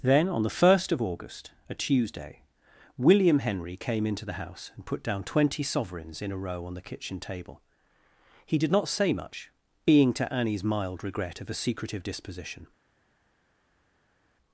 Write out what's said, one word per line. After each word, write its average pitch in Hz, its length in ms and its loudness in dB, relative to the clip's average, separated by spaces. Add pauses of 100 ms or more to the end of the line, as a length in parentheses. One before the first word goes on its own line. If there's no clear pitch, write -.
Then 139 260 6
on 156 140 -2
the 107 80 0
first 180 440 4
of 127 100 0
August - 480 -6 (180)
(a 101 60 -8
Tuesday) 107 640 -2 (560)
William 170 440 6
Henry 92 360 -4
came 110 300 -2
into 107 180 -4
the 98 160 -6
house 87 340 -12
and - 120 -16
put - 160 -6
down 98 220 -4
twenty 147 380 0
sovereigns 87 600 -6
in 98 100 -4
a 95 60 -6
row 90 260 -4
on 90 80 -8
the 90 160 -10
kitchen - 320 -10
table. 87 400 -10 (880)
He 156 100 0
did 151 160 2
not 185 160 2
say 196 240 0
much, - 380 -8 (340)
being 143 300 8
(to - 180 -2
Annie's 110 320 0
mild 101 400 -2
regret) 95 380 -6
of 95 80 -10
a 107 40 -4
secretive 110 480 -4
disposition. 87 640 -10 (1900)